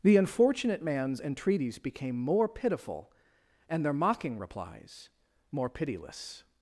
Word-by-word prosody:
The 205 Hz, +1 st, +10 dB
unfortunate 235 Hz, -, +4 dB
man's 135 Hz, -5 st, -2 dB
entreaties 140 Hz, -, -1 dB
became 130 Hz, -1 st, -6 dB
more 165 Hz, -, +3 dB
pitiful 240 Hz, +2 st, -4 dB, 0.6 s
and 165 Hz, -2 st, -1 dB
their 145 Hz, -, +2 dB
mocking 150 Hz, -, +1 dB
replies 105 Hz, -, -12 dB, 0.4 s
more 130 Hz, -3 st, -2 dB
pitiless. 135 Hz, +1 st, -8 dB
155 Hz, 120 wpm, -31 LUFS, 130-205 Hz, 0.6 s, The